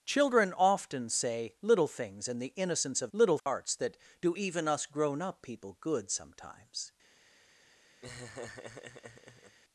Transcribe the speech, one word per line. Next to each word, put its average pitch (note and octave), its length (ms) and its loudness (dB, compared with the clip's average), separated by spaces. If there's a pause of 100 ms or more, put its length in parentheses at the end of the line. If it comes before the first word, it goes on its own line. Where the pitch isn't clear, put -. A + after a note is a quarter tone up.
Children B3 480 4
often F3+ 560 2
say A#2 520 -2
little G3+ 260 6
things G#2 400 -8
in B2 120 -4
the B2+ 140 -6
innocence E3 480 -2
of B2 100 -6
little G3+ 260 6
hearts B2 400 -2
that - 200 -4 (240)
do E3+ 160 0
even F3 320 -2
us D3 180 0
grown D3 360 -2
up F#3 200 -8
people G2 400 -14
good C3+ 300 -2
sometimes." - 840 -10 (2750)